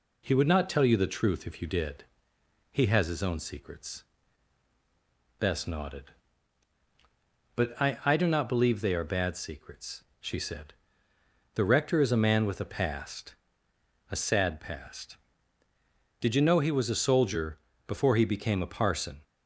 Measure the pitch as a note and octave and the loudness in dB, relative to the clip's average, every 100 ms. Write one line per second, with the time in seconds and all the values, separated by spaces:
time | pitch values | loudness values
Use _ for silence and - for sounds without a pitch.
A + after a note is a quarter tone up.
0 | _ _ - C3+ C#3+ F#3 F3+ D3+ C3 A2 | _ _ 0 2 4 4 2 2 4 4
1 | F#2 - A2 E2 - - E2 F2 D2+ D2 | 2 0 0 0 -6 -10 -4 -4 -4 -10
2 | - _ _ _ _ _ _ - A2 A2 | -20 _ _ _ _ _ _ -2 2 2
3 | E2+ E2 F#2+ E2 - D2+ - - - - | 0 -2 -4 -4 -8 -14 -14 -16 -14 -16
4 | _ _ _ _ _ _ _ _ _ _ | _ _ _ _ _ _ _ _ _ _
5 | _ _ _ _ G2+ F2 - D#2+ D2 C#2 | _ _ _ _ -2 -2 -6 -6 -8 -12
6 | C#2 _ _ _ _ _ _ _ _ _ | -16 _ _ _ _ _ _ _ _ _
7 | _ _ _ _ _ - A#2+ - C#3 A#2+ | _ _ _ _ _ -2 -2 0 -2 0
8 | C#3+ D#3 F3 D#3 A#2 B2 B2 G#2+ G2+ F2 | 0 2 2 0 0 2 2 2 0 -2
9 | D#2+ F#2 F2+ - - D2+ - - - - | -2 -2 -2 -4 -12 -12 -16 -18 -16 -16
10 | _ _ - - - D2+ D2+ _ _ _ | _ _ -8 -8 -8 -10 -14 _ _ _
11 | _ _ _ _ _ - F#2+ C3+ D3+ D#3+ | _ _ _ _ _ -2 4 4 4 0
12 | C3 A#2 G#2+ A2 G#2+ F#2+ F#2+ - F2 C#2+ | 2 4 4 4 2 -2 -8 -2 -2 -2
13 | - - - _ _ _ _ _ _ _ | -10 -16 -18 _ _ _ _ _ _ _
14 | _ G2+ - G#2+ F#2 D#2 - D2+ - - | _ -8 0 2 2 -2 -10 -12 -12 -18
15 | - - _ _ _ _ _ _ _ _ | -18 -20 _ _ _ _ _ _ _ _
16 | _ _ B2 C3 D3+ E3+ D3 C#3 G#2+ A2 | _ _ 0 4 4 4 2 0 0 -2
17 | - C3 A2 E2+ D#2 D2+ _ _ - G#2 | 2 4 2 -2 -6 -10 _ _ -10 0
18 | C#3 A#2 G#2+ G2+ A2+ G2 E2+ - G#2+ E2 | 2 4 2 0 -2 -2 -4 -2 0 0
19 | - C#2+ _ _ | -6 -12 _ _